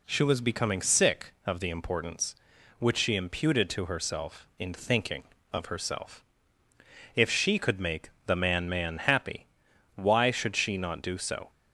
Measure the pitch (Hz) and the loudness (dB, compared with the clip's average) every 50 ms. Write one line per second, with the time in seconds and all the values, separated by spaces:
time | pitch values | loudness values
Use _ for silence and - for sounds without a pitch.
0 | _ - - - 165 143 139 123 120 120 110 - 120 107 98 92 - - - - | _ -4 0 2 4 4 4 2 2 -2 2 2 2 2 2 0 2 2 4 6
1 | 196 139 80 - - - _ _ _ - 92 87 95 87 85 85 - - 92 85 | 6 4 4 2 -10 -18 _ _ _ -4 -4 -2 -4 -4 -4 -6 -4 -4 -4 -4
2 | 80 85 - - - - - _ _ _ _ - - - - _ 120 120 117 - | -4 -6 -6 -6 -6 -6 -6 _ _ _ _ -20 -20 -20 -8 _ 0 2 2 2
3 | - - 107 98 92 87 - - - 156 151 123 98 - - - 92 85 90 80 | 0 0 0 0 -2 -4 -4 0 0 2 4 2 2 0 -2 -6 -4 -4 -4 -4
4 | - - 85 78 78 73 - - - _ _ _ 92 90 87 - - - 123 113 | -4 -4 -4 -6 -6 -8 -10 -16 -20 _ _ _ -8 -8 -8 -10 -2 0 0 0
5 | - - - 69 - - _ _ _ _ - 107 - - 87 - - - - - | 0 -4 -8 -8 -10 -16 _ _ _ _ -6 -6 -4 -6 -8 -6 -4 -6 -6 -6
6 | - - - - _ _ _ _ _ _ _ _ _ _ _ _ - - - - | -8 -12 -16 -20 _ _ _ _ _ _ _ _ _ _ _ _ -20 -20 -20 -20
7 | - - - 123 113 - - - - 190 208 202 - - 107 95 92 85 80 80 | -20 -4 4 4 4 4 4 0 2 2 0 2 0 -2 -2 0 -2 -4 -4 -4
8 | - - _ _ _ - 92 90 90 90 87 87 87 87 90 87 85 82 82 80 | -8 -16 _ _ _ 0 2 2 4 2 2 0 0 -2 -2 -2 -2 -4 -6 -2
9 | - - 139 131 - - - - - _ _ _ _ _ _ _ _ _ _ - | 2 2 2 2 0 -6 -12 -12 -16 _ _ _ _ _ _ _ _ _ _ 0
10 | 95 101 107 113 120 127 120 - - 113 95 - - - 101 95 92 87 82 - | 4 4 6 6 4 2 2 0 -4 -2 0 0 -2 0 -2 -2 -2 -4 -4 -4
11 | - - 92 90 - - - - 92 - _ _ _ _ | -4 -6 -4 -4 -4 -6 -6 -6 -8 -14 _ _ _ _